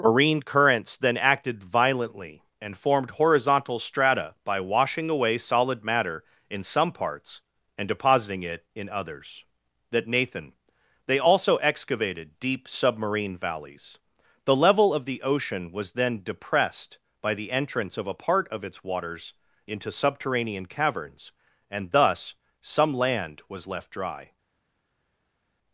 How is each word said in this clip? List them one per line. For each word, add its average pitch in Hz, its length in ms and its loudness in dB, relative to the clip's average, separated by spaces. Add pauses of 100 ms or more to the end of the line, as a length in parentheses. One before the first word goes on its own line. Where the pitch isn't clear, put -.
Marine 139 400 4
currents 135 560 2
then 123 200 2
acted 123 460 0
violently 110 800 0 (180)
and 104 180 -10
formed 139 340 0
horizontal 139 680 2
strata 127 640 0
by 101 160 -2
washing 127 500 0
away 120 280 2
solid 123 460 0
matter 107 400 -2 (260)
in 101 140 -8
some 165 280 0
parts - 500 -8 (360)
and 101 100 -6
depositing 104 560 2
it 85 220 -8 (100)
in 101 140 -10
others; 82 560 -10 (460)
that 117 160 0
nathan 117 460 -4 (540)
they 139 120 2
also 175 380 4
excavated 104 840 -2
deep 131 280 -4
submarine 107 680 0
valleys. 76 640 -10 (480)
The 135 100 6
level 190 380 4
of 143 120 -2
the 127 160 -6
ocean 113 500 -2
was 95 200 -6
then 120 320 -2
depressed - 760 -4 (220)
by 107 120 -2
the 101 180 -6
entrance 127 460 -4
of 101 100 -6
a 98 60 -6
part 185 380 -2
of 104 140 -6
its 95 200 -12
waters 85 500 -8 (320)
into 104 260 -8
subterranean 120 720 -2
caverns, 95 680 -6 (380)
and 98 220 -8
thus 123 440 4 (260)
some 151 320 0
land 117 540 -2
was 95 200 -12
left 90 220 -8
dry. 80 420 -8 (1400)